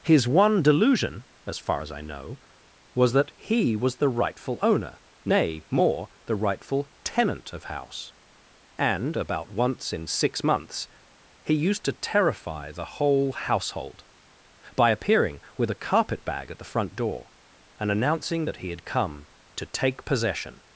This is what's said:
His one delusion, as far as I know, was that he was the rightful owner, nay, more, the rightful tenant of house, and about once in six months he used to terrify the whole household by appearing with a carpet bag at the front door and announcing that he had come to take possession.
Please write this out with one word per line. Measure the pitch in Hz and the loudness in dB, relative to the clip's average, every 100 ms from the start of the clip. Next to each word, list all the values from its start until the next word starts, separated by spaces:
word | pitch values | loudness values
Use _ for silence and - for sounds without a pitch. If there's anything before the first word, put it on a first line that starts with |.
His | - 156 120 | 6 4 6
one | 147 214 208 | 4 6 6
delusion, | 147 151 247 262 82 76 - - | 6 6 4 4 0 -6 -16 -12
as | - - | -10 -6
far | - 76 | -2 -2
as | 76 | -4
I | 73 | -10
know, | 76 71 71 131 - - - _ _ | -10 -10 -10 -14 -16 -20 -20 _ _
was | 127 123 | 2 4
that | 131 143 - | 4 0 -6
he | - 233 156 | -2 2 2
was | 107 127 - | 2 0 2
the | 143 | 0
rightful | 117 85 - - 120 | 2 -2 -2 -8 0
owner, | 220 165 76 - _ _ | 2 2 0 -12 _ _
nay, | 190 190 92 80 - | 0 2 2 -4 -2
more, | 135 156 76 101 - | 2 2 0 -6 -14
the | - | -6
rightful | 107 101 98 - 139 143 _ | -2 0 -2 -4 -4 -4 _
tenant | - - 214 76 - | -4 0 0 -2 -8
of | - | -12
house, | - 73 65 - - - _ - _ - _ - | -8 -10 -10 -14 -14 -18 _ -20 _ -20 _ -2
and | 139 90 120 | 0 0 -2
about | 120 82 85 80 | -4 -4 -4 -4
once | 101 123 123 - | 0 0 0 -6
in | 82 80 | -6 -6
six | - 135 - | -2 -2 0
months | 151 104 80 - - - - - - - | 0 0 -4 -12 -12 -16 -20 -20 -20 -12
he | - | -2
used | 156 170 202 | 0 0 -2
to | - | -4
terrify | - - 202 175 117 - 78 73 | -6 -2 2 2 -2 -8 -10 -10
the | 80 80 - | -10 -10 -2
whole | 147 139 139 | 2 2 2
household | - - 107 - - 67 - - - - - _ - - - | -4 -2 0 0 -8 -10 -14 -20 -20 -20 -20 _ -20 -6 2
by | 120 | 4
appearing | 107 - 214 98 73 - - | 4 2 2 2 -2 -14 -4
with | 113 | -2
a | 104 | -2
carpet | - 208 220 - | 2 2 2 -4
bag | - 71 65 | -4 -6 -8
at | - | -12
the | |
front | - 113 98 101 | -4 -2 -2 -2
door | 117 67 - - _ - - - | -4 -4 -10 -20 _ -20 -20 -6
and | 104 | 0
announcing | 104 131 160 - 165 | 2 2 0 -2 -4
that | 151 - | -4 -6
he | 92 | -8
had | 85 | -8
come | - 131 95 73 - - - | -4 -2 -2 -4 -16 -20 -16
to | - | -12
take | - - 135 131 | -10 -2 -2 -2
possession. | - 127 110 82 65 64 _ | -4 -2 0 -4 -10 -16 _